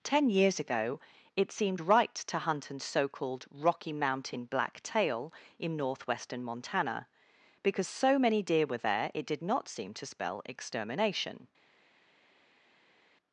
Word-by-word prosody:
Ten 285 -1 +5
years 195 -4 +5
ago 120 -6 -1 0.4
it 195 0 +2
seemed 190 -5 0
right 210 +8 +6
to 165 - -3
hunt 155 -3 -2
an 135 - -7
so 140 +1 +1
called 130 -2 -6
Rocky 160 +2 +1
Mountain 130 -4 -1
"black - - -1
tail" - - 0 0.3
in 165 -2 -3
northwestern 130 -2 -3
Montana, 120 +1 -2 0.5
because 195 -2 +1
so 265 +1 +4
many 230 -5 +5
deer 165 -5 +4
were 125 -5 -3
there 120 - +1
it 155 - -5
did 155 +2 -3
not 225 +10 0
seem - - -8
to - - -9
spell - - -5
extermination. 210 -5 -2
160 Hz, 140 wpm, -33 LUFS, 135-195 Hz, 0.5 s, right